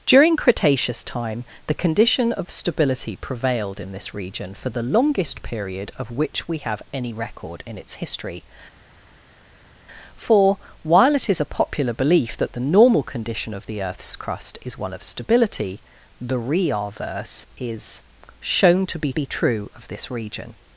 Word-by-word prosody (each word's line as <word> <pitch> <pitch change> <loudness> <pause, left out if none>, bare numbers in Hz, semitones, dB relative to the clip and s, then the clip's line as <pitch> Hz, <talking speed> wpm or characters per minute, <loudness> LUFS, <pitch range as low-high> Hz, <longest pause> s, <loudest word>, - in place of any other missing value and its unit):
During 305 +5 +8
Cretaceous 145 - +3
time 120 0 -6 0.2
the 150 - -1
condition 225 +8 +3
of 175 - -7
stability 135 - +2
prevailed 115 -5 -4
in 95 -1 -10
this 95 +1 -1
region 95 -1 -8
for - - -7
the 120 +1 -4
longest 190 - +1
period 100 -3 -7
of 130 -2 -7
which 140 +6 -3
we 165 -1 -3
have 110 -7 -5
any 125 -4 -6
record 115 +1 -10
in - - -11
its - - 0
history; - - -5 1.7
for, 200 -3 +4 0.2
while 215 - +5
it 270 - +6
is 195 - +6
a 150 - 0
popular 130 -4 -2
belief 130 -1 +1
that - - -2
the 125 +2 -5
normal 200 - +6
condition 115 -3 -6
of 100 - -11
the 105 -3 -6
earth's 95 -1 -3
crust - - -4
is - - -1
one - - -6
of - - -14
stability, 225 - +2 0.4
the 125 +1 -4
re 150 +6 -1 0.2
verse 110 - +2
is. 115 -3 -2 0.4
shown 185 +2 +4
to 170 - -5
be 150 -4 -4
be 145 +1 -3
true 110 -5 -2
of - - -17
this - - -4
region. 115 -4 -8
130 Hz, 160 wpm, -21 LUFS, 110-175 Hz, 1.7 s, During